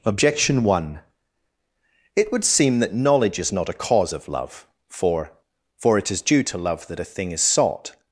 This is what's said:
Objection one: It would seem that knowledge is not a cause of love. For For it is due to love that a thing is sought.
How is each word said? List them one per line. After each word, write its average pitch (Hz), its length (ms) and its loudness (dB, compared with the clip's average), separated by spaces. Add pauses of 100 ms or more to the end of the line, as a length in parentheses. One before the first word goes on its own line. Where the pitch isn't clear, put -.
Objection 135 600 2
one: 82 380 0 (1120)
It 214 160 0
would 233 120 -2
seem 131 360 2
that 117 120 0
knowledge 127 460 2
is 87 140 -4
not 90 180 -2
a - 140 -10
cause 92 320 2
of 76 160 -10
love. 65 360 -8 (220)
For 85 460 -2 (420)
For 110 220 2
it 98 120 -2
is 98 120 -4
due 143 200 2
to - 160 -6
love 87 300 -4
that 85 140 -10
a 85 40 -6
thing 90 280 -8
is 80 100 -4
sought. - 540 0 (160)